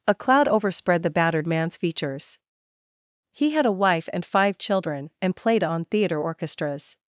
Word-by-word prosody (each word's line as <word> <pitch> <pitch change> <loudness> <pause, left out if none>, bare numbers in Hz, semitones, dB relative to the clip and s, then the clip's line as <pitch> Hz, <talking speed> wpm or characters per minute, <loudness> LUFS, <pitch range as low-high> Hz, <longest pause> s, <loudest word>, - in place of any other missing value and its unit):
A 210 - +5
cloud 270 +7 +4
overspread 190 - +1
the 170 - 0
battered 165 -1 +1
man's 165 0 -1
features. 155 -4 -4 0.9
He 300 +1 0
had 300 -4 +2
a - - +3
wife 185 -4 +1
and 175 - -5
five 195 -1 +2
children 165 -8 -2
and 185 -1 0
played 225 -3 +1
on 165 0 -2
theatre 180 -6 0
orchestras. 155 -3 -5
175 Hz, 160 wpm, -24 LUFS, 160-200 Hz, 0.9 s, A